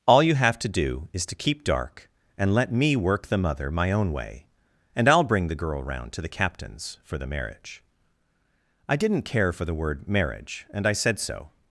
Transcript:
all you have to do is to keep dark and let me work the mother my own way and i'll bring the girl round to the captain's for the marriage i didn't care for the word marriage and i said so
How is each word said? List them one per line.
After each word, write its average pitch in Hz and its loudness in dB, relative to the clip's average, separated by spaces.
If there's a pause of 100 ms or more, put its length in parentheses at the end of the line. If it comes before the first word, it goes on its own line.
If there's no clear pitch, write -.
all 135 8
you 165 4
have 123 2
to 117 -4
do 73 -2
is 90 -4
to - -10
keep 147 -2
dark 64 -2 (260)
and 98 2
let 123 2
me 139 2
work 98 0
the 107 0
mother 73 -2
my 85 0
own 101 0
way 57 -10 (480)
and 120 4
i'll 160 6
bring 104 2
the 78 -4
girl 73 -4
round 64 -8
to 82 -8
the - -10
captain's - -6
for 78 -8
the 67 -8
marriage 67 -10 (1040)
i 143 2
didn't 202 0
care 95 2
for 90 -6
the 82 -4
word 78 -4
marriage 76 -2
and 101 0
i 104 4
said 107 0
so - -8 (180)